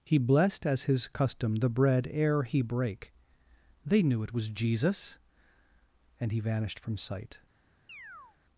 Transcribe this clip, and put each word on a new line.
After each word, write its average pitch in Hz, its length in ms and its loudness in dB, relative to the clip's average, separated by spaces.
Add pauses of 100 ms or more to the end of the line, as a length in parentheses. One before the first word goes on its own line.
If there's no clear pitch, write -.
He 156 140 2
blessed, 139 480 4
as 139 180 0
his 135 240 0
custom, 120 480 -2
the 120 140 2
bread 131 420 2
ere 151 320 0
he 135 180 0
brake; 120 520 -4 (720)
They 208 160 4
knew 123 220 2
it 110 100 -8
was 113 160 -2
Jesus! 113 680 0 (1000)
And 113 120 -4
he 113 80 -2
vanished 110 400 -2
from 110 180 -6
sight. - 440 -10 (1160)